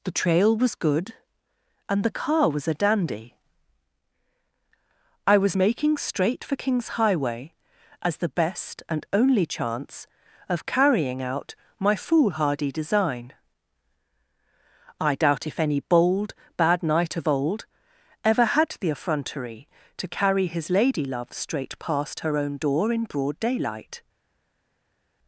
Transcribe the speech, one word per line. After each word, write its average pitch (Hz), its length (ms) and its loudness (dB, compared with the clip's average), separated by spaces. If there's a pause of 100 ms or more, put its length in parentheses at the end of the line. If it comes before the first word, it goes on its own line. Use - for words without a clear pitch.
The - 220 -4
trail 190 320 4
was 240 160 0
good, 160 400 -2 (760)
and 202 160 -2
the 185 140 -2
car 302 320 2
was 143 180 -2
a 160 60 0
dandy. 151 640 -2 (1900)
I 208 100 6
was 190 180 2
making 240 440 2
straight - 480 -2
for - 100 -2
King's 254 400 -2
Highway 143 600 0 (460)
as - 220 -2
the 165 80 -2
best - 580 -2
and 156 240 -2
only 233 320 4
chance 123 600 -6 (420)
of 175 160 -2
carrying 175 560 2
out 131 360 -6 (240)
my 202 160 2
foolhardy 151 760 2
design. 151 600 -2 (1700)
I 147 160 2
doubt 147 300 2
if - 120 -6
any 151 220 0
bold, 180 520 2 (240)
bad 175 240 2
knight 165 360 0
of 151 100 -4
old 151 380 0 (580)
ever 226 220 4
had - 340 0
the 165 120 0
effrontery 135 760 -4 (300)
to 180 100 -8
carry 196 400 0
his 170 240 -6
lady 190 320 2
love 127 300 -6
straight - 480 -6
past 147 400 -4
her 151 160 -2
own 143 200 -2
door 156 360 0
in 226 100 -2
broad 147 380 -4
daylight. 139 600 -4 (1200)